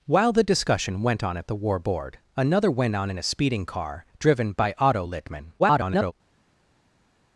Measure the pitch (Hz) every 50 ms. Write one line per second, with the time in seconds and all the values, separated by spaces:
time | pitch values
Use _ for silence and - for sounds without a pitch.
0 | _ - 143 185 220 240 208 226 214 - - - - - 117 95 - - 92 95
1 | 107 123 117 104 110 92 87 87 85 - 110 104 101 110 98 90 85 107 92 80
2 | 69 65 - - _ _ _ - 131 139 170 202 208 196 131 117 127 117 104 98
3 | 98 98 95 90 - - - - 147 139 123 104 92 - - 95 82 73 71 82
4 | - _ _ _ - 156 143 120 113 104 98 - 110 104 95 - 135 139 123 101
5 | 87 87 87 80 - - 78 73 71 82 - _ 175 208 - 123 92 92 92 95
6 | - 90 - _ _ _ _ _ _ _ _ _ _ _ _ _ _ _ _ _
7 | _ _ _ _ _ _ _